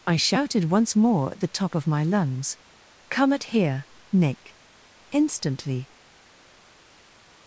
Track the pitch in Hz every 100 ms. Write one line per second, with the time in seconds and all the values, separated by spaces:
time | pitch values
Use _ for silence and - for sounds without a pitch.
0 | - 165 - 240 285 226 165 196 226 214
1 | 233 196 131 - 175 - 190 170 156 147
2 | 156 202 151 131 135 - - - - -
3 | - - 269 277 - 226 165 135 - -
4 | - 190 151 123 - - - - - -
5 | - 294 302 - 156 131 143 127 131 -
6 | - - - - - - - - - -
7 | - - - -